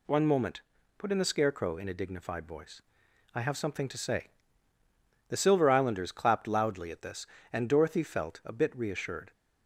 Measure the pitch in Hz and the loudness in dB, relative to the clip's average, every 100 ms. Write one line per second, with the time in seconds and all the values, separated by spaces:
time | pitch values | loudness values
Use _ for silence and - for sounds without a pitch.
0 | - 147 156 139 101 - _ _ _ _ | 2 2 4 2 0 -6 _ _ _ _
1 | 202 196 180 - 143 139 92 82 98 90 | -4 -2 0 2 2 2 -4 -4 -6 -6
2 | 92 90 - 85 78 78 - - _ _ | -6 -6 -6 -8 -8 -14 -16 -20 _ _
3 | _ _ _ 117 120 139 156 - 135 - | _ _ _ -4 -4 -4 -4 -4 -6 -6
4 | - 107 - _ _ _ _ _ _ _ | -4 -4 -4 _ _ _ _ _ _ _
5 | _ _ _ 120 185 196 147 131 131 95 | _ _ _ 0 4 6 8 6 4 -2
6 | 90 - 123 107 - 107 110 95 85 80 | -6 0 2 2 2 0 0 -4 -10 -10
7 | 92 - - - - 117 117 143 160 170 | -12 -12 -16 -20 -8 -4 2 4 4 0
8 | 151 104 80 - - 113 151 127 110 92 | -2 -4 -4 -8 -16 -2 -2 -2 -6 -4
9 | - 82 - _ _ _ | -8 -10 -12 _ _ _